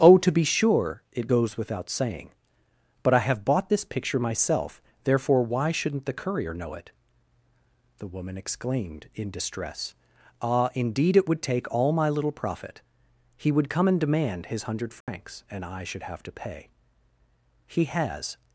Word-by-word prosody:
"Oh, 180 +3 +14
to 180 0 +3
be 165 0 +4
sure! 220 +8 +3
It 120 -2 -5
goes 115 -4 +2
without - - -5
saying." - - -3 0.7
"But 130 - +5
I - - +9
have 125 -4 0
bought 190 - +2
this 210 0 +2
picture 135 - -2
myself; 115 -2 0 0.2
therefore 135 -1 +4
why 125 +7 0
shouldn't 145 -4 -2
the 135 - -3
courier 185 - -4
know 85 -2 -8
it?" 85 +2 -14 1.0
The 105 - -11
woman 95 0 -9
exclaimed, 95 -5 -5
in 110 -2 -6
distress: - - -6 0.5
"Ah, 125 +1 +3
indeed 135 - +2
it 190 -3 +6
would 165 0 +1
take 125 -2 -1
all 130 +6 +3
my 155 -2 +3
little 150 0 0
profit! - - -8 0.6
He 150 - +1
would 150 -1 +2
come 180 +4 +3
and 185 -1 +4
demand 145 - -1
his 110 -2 -4
hundred 115 0 -5
francs, - - -12
and 100 -3 -8
I 95 +1 -9
should 90 - -8
have - - -10
to - - -11
pay." - - -11 1.0
"He 165 -1 +1
has 160 +1 -3
130 Hz, 170 wpm, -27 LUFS, 110-155 Hz, 1.0 s, Oh